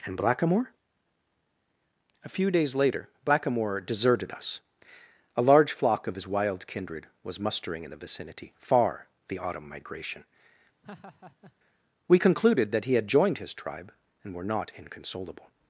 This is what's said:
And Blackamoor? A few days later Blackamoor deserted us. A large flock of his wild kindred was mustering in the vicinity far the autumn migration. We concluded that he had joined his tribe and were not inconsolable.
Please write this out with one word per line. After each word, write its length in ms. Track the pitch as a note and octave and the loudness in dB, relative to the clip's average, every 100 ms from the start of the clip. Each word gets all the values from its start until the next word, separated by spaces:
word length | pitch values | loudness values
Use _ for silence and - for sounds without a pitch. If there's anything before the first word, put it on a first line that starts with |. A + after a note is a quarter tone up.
And 140 | - F#2 | -8 0
Blackamoor? 540 | G2+ B2 E3 F#3+ B3+ _ _ _ _ _ _ _ _ _ _ _ _ _ _ _ | 0 2 2 2 0 _ _ _ _ _ _ _ _ _ _ _ _ _ _ _
A 40 | - | -8
few 200 | - F#3+ | 0 2
days 240 | F3 D3 | 4 2
later 360 | C3+ C#3 E2 E2+ _ | 4 2 2 -10 _
Blackamoor 560 | - D3+ C#3+ A#2+ G#2+ G2 | 0 2 2 -2 -2 -4
deserted 520 | F#2+ G#2 B2 A#2 F#2+ | -4 0 4 2 0
us. 280 | - - - _ _ - - - _ _ - | -8 -10 -12 _ _ -20 -20 -20 _ _ 0
A 60 | |
large 280 | B2 D3 D3 | 6 8 6
flock 360 | - B2+ G#2 - | 0 0 0 -2
of 80 | |
his 120 | F#2+ F#2+ | -8 -4
wild 380 | G2+ G#2 F#2 | -2 -2 -4
kindred 400 | - G#2 F2+ D#2 - _ | -8 -10 -10 -12 -14 _
was 160 | - F2+ | -14 -6
mustering 440 | G#2+ - - E2 | -4 -4 -6 -10
in 80 | D#2 | -10
the 60 | D2 | -14
vicinity 540 | F2 - G2 - - _ | -12 -10 -12 -14 -18 _
far 500 | - B2+ G#2+ C2+ - _ - | 2 4 4 -2 -18 _ -10
the 100 | F#2 | -8
autumn 320 | F2+ D#2+ D2 | -6 -8 -12
migration. 540 | D2 - D#2+ D#2+ E2 - _ _ _ _ _ - G#3 G3 _ F3+ _ G3 _ _ _ _ _ - | -16 -12 -10 -10 -12 -18 _ _ _ _ _ -20 -20 -20 _ -20 _ -20 _ _ _ _ _ 4
We 100 | F3+ | 6
concluded 540 | G3 F3 A3+ F#3+ G#2 | 6 4 4 4 2
that 120 | G#2+ | -2
he 100 | A#2+ | 2
had 120 | B2 G#2 | 0 4
joined 320 | C#3 G3 C#3 | 4 4 -2
his 160 | F#2+ | -8
tribe 380 | - D2 D2+ F#2 _ _ _ | -10 -10 -10 -16 _ _ _
and 100 | G#2 | -12
were 100 | F2 | -8
not 280 | F#2+ A2 F2 | -4 -4 -4
inconsolable. 760 | - D#2 - - F#2 F2+ - - _ | -12 -18 -14 -10 -10 -10 -14 -20 _